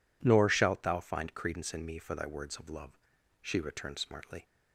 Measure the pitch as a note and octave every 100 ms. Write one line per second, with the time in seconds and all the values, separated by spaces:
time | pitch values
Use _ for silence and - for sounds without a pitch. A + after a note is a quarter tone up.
0 | _ _ B2 A2 G#2 - G2 F#2+ F2+ F2
1 | - D#2 D#2+ - F2 E2+ D#2+ E2 D#2+ E2
2 | - D#2 D2+ D2 D2 - D#2 D#2 D2 _
3 | _ _ _ _ - G2 D2+ - C#2 C#2+
4 | - D2 - E2+ _ _ _